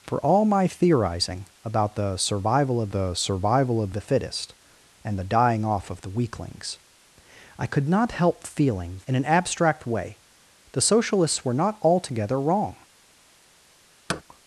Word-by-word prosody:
For - - -5
all 200 +4 +5
my 200 -3 +4
theorizing 100 - +1 0.2
about 110 -2 -1
the 100 -3 -3
"survival 120 +6 +1
of 105 -3 -5
the 95 -3 -3
survival 110 +6 +1
of 100 -1 -5
the 105 - -5
fittest" 100 - -3 0.5
and 105 -3 -5
the 95 - -5
"dying 115 +1 +3
off 100 -3 -2
of 95 -1 -11
the 95 - -12
weaklings," 120 +2 -6 0.8
I - - -4
could 145 -1 -1
not 220 +7 +2
help 170 -1 +1
feeling 95 - -2
in 130 - -1
an 135 +2 +1
abstract 160 -2 +2
way, 105 -7 -5 0.5
the - - -2
socialists 205 -9 +3
were 125 - -1
not 210 - 0
altogether 135 - +1
wrong. 175 +9 0
120 Hz, 145 wpm, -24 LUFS, 100-160 Hz, 0.8 s, all